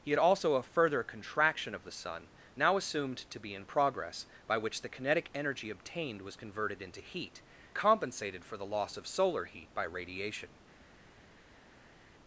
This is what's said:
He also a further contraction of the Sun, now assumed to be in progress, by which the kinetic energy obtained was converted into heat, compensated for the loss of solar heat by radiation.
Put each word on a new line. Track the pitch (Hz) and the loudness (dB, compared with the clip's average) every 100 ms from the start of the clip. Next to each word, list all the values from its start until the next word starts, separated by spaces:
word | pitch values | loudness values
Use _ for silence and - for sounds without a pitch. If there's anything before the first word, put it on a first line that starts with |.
He | 143 143 | 2 6
also | 165 190 165 | 6 6 6
a | 135 | 4
further | - - 165 139 | 2 4 4 4
contraction | - 110 - - 156 - - | -2 -8 -4 4 4 4 -6
of | 98 | -6
the | 90 | -8
Sun, | - 87 82 87 - - - | -10 -8 -8 -12 -20 -18 2
now | 160 196 | 4 4
assumed | - 151 139 123 | 2 -2 -2 -6
to | - 113 | -10 -12
be | 104 | -10
in | 98 98 | -10 -2
progress, | 151 139 107 82 - - - - | 4 4 2 -6 -8 -14 -16 -2
by | 110 | 0
which | 110 - | 0 -4
the | - | -8
kinetic | - 135 156 - | -4 0 0 0
energy | 139 147 127 107 | -6 -4 -4 -8
obtained | 101 - 170 151 101 | -10 -10 -6 -6 -6
was | 98 - | -10 -12
converted | 110 98 104 95 | -10 -4 -4 -4
into | 95 95 | -10 -12
heat, | - 180 101 - - - - | -10 -10 -10 -14 -20 -20 -8
compensated | - 208 220 147 - 104 92 | 2 4 4 2 -4 -6 -6
for | - 104 | -12 -10
the | 101 | -4
loss | 104 98 - | -2 -2 -6
of | - | -4
solar | - 190 135 87 | 2 2 2 -4
heat | 87 80 | -10 -8
by | - | -4
radiation. | 90 90 87 92 104 - - - - - - - - - - - - - - - - - - - | -4 -4 -6 -6 -6 -6 -12 -16 -20 -20 -20 -20 -20 -20 -20 -20 -20 -20 -20 -20 -20 -20 -20 -20